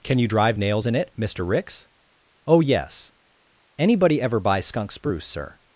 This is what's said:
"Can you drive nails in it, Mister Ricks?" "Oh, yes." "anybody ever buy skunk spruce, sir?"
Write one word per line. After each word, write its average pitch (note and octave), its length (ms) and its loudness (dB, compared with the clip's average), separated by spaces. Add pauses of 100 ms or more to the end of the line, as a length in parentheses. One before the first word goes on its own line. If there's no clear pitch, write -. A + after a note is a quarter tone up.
"Can C3 140 0
you A#2+ 100 2
drive A2 320 2
nails G#2 300 0
in A#2 100 0
it, D#3 220 -2
Mister G#2 260 -4
Ricks?" G#2 460 -2 (580)
"Oh, E3 140 6
yes." B2 520 -2 (680)
"anybody E3+ 420 2
ever A#2 200 0
buy F#2+ 200 2
skunk G#2 320 -6
spruce, - 320 -6
sir?" - 340 -10 (160)